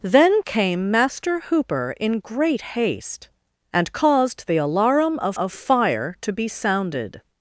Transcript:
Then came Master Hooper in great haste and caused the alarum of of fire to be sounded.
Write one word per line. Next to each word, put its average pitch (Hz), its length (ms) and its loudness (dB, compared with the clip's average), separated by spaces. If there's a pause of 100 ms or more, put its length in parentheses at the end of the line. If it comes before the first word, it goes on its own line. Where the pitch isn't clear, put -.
Then 320 420 6
came 190 460 0
Master 269 520 0
Hooper 139 580 -2
in 220 200 -2
great 269 420 -2
haste - 680 -4 (420)
and 175 200 0
caused 277 560 2
the 165 100 2
alarum 240 640 0
of 190 160 -4
of 185 160 -4
fire 180 720 0
to 208 100 -4
be 220 160 -4
sounded. 175 720 -4 (200)